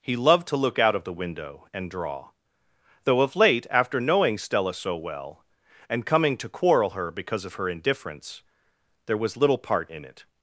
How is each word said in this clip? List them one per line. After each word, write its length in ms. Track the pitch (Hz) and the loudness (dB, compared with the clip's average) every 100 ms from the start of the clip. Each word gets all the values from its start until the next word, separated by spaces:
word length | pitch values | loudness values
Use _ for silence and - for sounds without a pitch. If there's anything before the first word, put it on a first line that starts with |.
He 140 | - | -4
loved 320 | 120 131 175 175 | 2 6 6 4
to 100 | 139 | 0
look 220 | 135 120 | 0 4
out 160 | 110 | 2
of 80 | 101 | 2
the 100 | 90 | -6
window 540 | 87 87 80 73 73 _ | -8 -8 -8 -12 -14 _
and 160 | 101 92 | -10 -8
draw, 400 | 92 80 69 - _ _ _ _ _ _ _ | -6 -6 -8 -14 _ _ _ _ _ _ _
though 180 | - 127 | 2 2
of 140 | 135 | 2
late, 320 | 180 214 117 - | 4 4 4 0
after 320 | 123 123 131 | 0 0 -2
knowing 360 | 127 190 156 104 | 0 2 2 -2
Stella 360 | - 107 92 | -2 0 0
so 220 | 90 98 | -4 -6
well 500 | 85 82 71 69 - _ _ _ _ - | -6 -6 -10 -12 -16 _ _ _ _ -6
and 180 | 120 | -6
coming 320 | - 160 156 127 | 0 2 2 -2
to 120 | - | -10
quarrel 420 | - 180 143 101 | -2 2 4 2
her 200 | 92 87 | -2 -6
because 340 | 85 - 107 | -8 -6 -6
of 100 | 90 | -6
her 140 | - 92 | -6 -6
indifference, 720 | 85 104 135 85 76 - - _ _ _ _ _ _ | -2 -4 -4 -8 -14 -16 -18 _ _ _ _ _ _
there 120 | - 107 | -6 -4
was 200 | 113 | -4
little 220 | 117 143 127 | 2 2 2
part 320 | - 95 82 | 0 -2 -2
in 160 | 80 | -14
it. 180 | 69 - - _ | -16 -20 -20 _